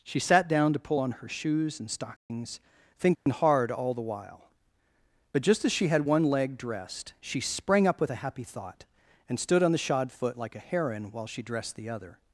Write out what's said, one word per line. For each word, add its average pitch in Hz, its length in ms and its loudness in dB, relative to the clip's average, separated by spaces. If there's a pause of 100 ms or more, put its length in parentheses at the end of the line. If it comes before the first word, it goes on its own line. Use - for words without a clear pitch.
She - 160 -4
sat 180 280 6
down 151 260 4
to 143 60 0
pull 151 200 -2
on 131 160 -2
her 113 160 -14
shoes 156 500 -2
and 110 120 -10
stockings, - 680 -10 (380)
thinking 175 320 2
hard 131 420 4
all 127 240 -2
the 120 60 -4
while. 101 500 -10 (800)
But, 135 100 2
just 214 220 4
as 269 80 2
she 180 160 0
had 147 180 4
one 151 180 4
leg 135 340 0
dressed, 110 640 -10
she - 220 -6
sprang 196 460 2
up 175 120 0
with 151 120 0
a 123 40 -4
happy 127 280 -8
thought, - 420 -14 (420)
and 123 120 -4
stood 180 240 4
on 165 80 4
the 170 60 2
shod 131 340 0
foot 123 260 -4
like 113 180 -10
a 107 100 -16
heron 110 460 -2
while 113 160 -8
she - 140 -12
dressed 113 340 -8
the 110 140 -12
other. 98 300 -12 (140)